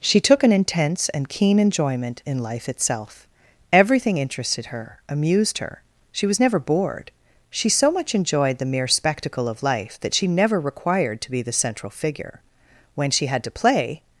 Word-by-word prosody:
She 210 - +5
took 275 +6 +6
an 260 -5 +6
intense 180 -4 +1
and 140 -3 -5
keen 200 +7 +3
enjoyment 135 -12 -1
in 135 -3 -4
life 115 +1 -8
itself. 110 -5 -4 0.4
Everything 220 +3 +5
interested 130 -4 -3
her, 115 -1 -12
amused 175 +9 +1
her. - - -11 0.3
She - - -2
was 200 0 +1
never 250 -6 +4
bored. 155 +5 -3 0.4
She 225 - -1
so 280 +7 +5
much 340 -9 -3
enjoyed 145 -9 +1
the 135 - -5
mere 130 0 -2
spectacle 145 -1 0
of 115 -1 -7
life 135 -2 -3
that - - -2
she 195 - +2
never 195 +3 +2
required 160 - -2
to 110 - -8
be 125 -1 -3
the 120 0 -8
central 110 -5 -1
figure. 150 +4 -7 0.5
When 140 -1 -2
she 145 +3 +2
had 130 -3 -3
to - - -8
play - - +1
150 Hz, 175 wpm, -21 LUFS, 130-200 Hz, 0.5 s, took